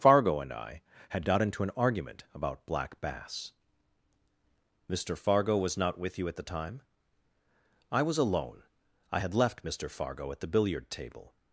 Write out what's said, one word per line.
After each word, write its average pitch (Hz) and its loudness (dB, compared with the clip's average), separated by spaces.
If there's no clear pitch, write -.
Fargo 123 8
and 69 -8
I 55 -10
had 90 -4
got 98 4
into 107 -2
an 98 0
argument 104 -2
about 71 -6
black 71 -4
bass." - -10
"Mister 90 -2
Fargo 104 2
was 92 0
not 90 0
with 90 -6
you 90 -2
at 85 -6
the - -10
time?" 85 -6
"I 123 2
was 156 0
alone. 85 0
I 87 0
had 92 -2
left 120 2
Mister 78 -6
Fargo 69 -6
at 67 -8
the - -6
billiard 85 0
table." 58 -12